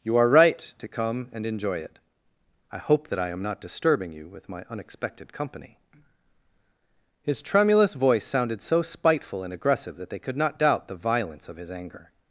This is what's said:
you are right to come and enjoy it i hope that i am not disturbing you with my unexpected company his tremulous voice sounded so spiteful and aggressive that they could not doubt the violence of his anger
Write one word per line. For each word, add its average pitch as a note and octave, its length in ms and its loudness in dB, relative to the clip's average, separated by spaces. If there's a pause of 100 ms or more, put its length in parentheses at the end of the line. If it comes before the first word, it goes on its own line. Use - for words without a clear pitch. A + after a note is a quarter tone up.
you A2+ 140 2
are A#2+ 120 6
right D#3 280 8 (220)
to - 80 -12
come A#2 440 -4
and A2 140 -8
enjoy G#2 320 -2
it D#2+ 220 -10 (720)
i G2 80 -10
hope D3 300 2
that F#2 100 -2
i F2+ 100 -2
am F2+ 140 -6
not G#2 180 -6
disturbing G2+ 500 -2
you D#2 160 -14
with F2+ 220 -18
my F#2 180 -10
unexpected - 640 -10
company - 460 -10 (1400)
his - 220 -4
tremulous G#3 500 4
voice B2+ 320 4
sounded A#2 380 -2
so E3+ 180 2
spiteful D#3+ 600 0
and F2+ 100 -8
aggressive F2+ 440 -2
that F2 120 -12
they G2+ 80 -8
could B2+ 180 -8
not D3 220 -4
doubt C#3+ 300 0
the F#2+ 80 -10
violence F#2 520 -4
of E2 100 -14
his F2 120 -12
anger F2+ 420 -12 (200)